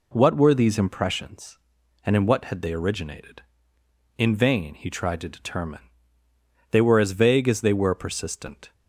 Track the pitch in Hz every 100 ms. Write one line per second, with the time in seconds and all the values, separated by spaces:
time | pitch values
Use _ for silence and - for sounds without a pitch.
0 | _ 120 139 151 147 135 113 107 98 -
1 | 92 - - 104 - - _ _ _ _
2 | - 104 98 131 - 90 82 82 85 -
3 | 76 - - - _ _ _ _ _ _
4 | _ - 113 107 123 123 78 73 92 -
5 | 90 82 85 - - 92 82 71 _ _
6 | _ _ _ _ _ _ _ 110 117 110
7 | 101 95 117 135 127 110 107 101 95 90
8 | 95 - - - 71 - - _